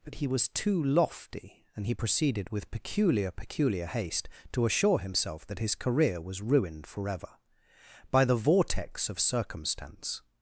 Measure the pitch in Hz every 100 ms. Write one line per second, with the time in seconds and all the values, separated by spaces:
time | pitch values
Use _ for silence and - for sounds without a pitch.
0 | - - 139 127 - - 208 190 139 147
1 | 160 - - 131 - - _ - 101 113
2 | 110 - 151 107 90 104 - - - -
3 | 208 113 92 - - - 139 92 85 120
4 | 87 - - - - - 113 - 208 147
5 | 95 92 - 80 - 95 110 - 127 127
6 | 143 87 85 95 107 135 90 78 78 -
7 | 101 92 - - _ _ _ _ - -
8 | - 127 127 120 110 190 170 107 - -
9 | - 92 - 123 - 85 76 - 76 -
10 | - - _ _